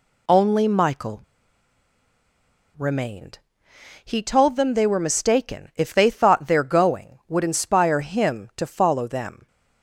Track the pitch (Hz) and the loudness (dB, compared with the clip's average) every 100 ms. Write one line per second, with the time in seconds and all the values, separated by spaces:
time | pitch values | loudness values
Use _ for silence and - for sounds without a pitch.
0 | _ _ - 185 208 214 220 196 165 135 | _ _ 2 2 4 0 0 0 0 -4
1 | 110 107 - _ _ _ _ _ _ _ | -12 -14 -20 _ _ _ _ _ _ _
2 | _ _ _ _ _ _ _ 147 143 139 | _ _ _ _ _ _ _ -8 -6 -4
3 | 120 98 - - _ _ _ - - - | -6 -12 -20 -20 _ _ _ -20 -20 -20
4 | - 226 208 262 285 247 269 226 214 190 | -8 -8 0 2 2 2 -2 0 0 0
5 | 165 - - 247 - 98 98 - 156 - | -2 -2 0 0 -2 -16 -12 -6 -2 2
6 | 214 - 208 170 139 160 131 170 185 117 | 2 4 2 2 2 0 2 2 2 -2
7 | - - _ 165 170 160 - 190 170 147 | -12 -20 _ -2 -2 -4 0 2 2 0
8 | 147 202 196 113 101 - 165 - 180 135 | -2 -2 -2 -2 -12 -10 -10 0 0 0
9 | 120 127 107 82 _ _ _ _ | -4 -6 -8 -14 _ _ _ _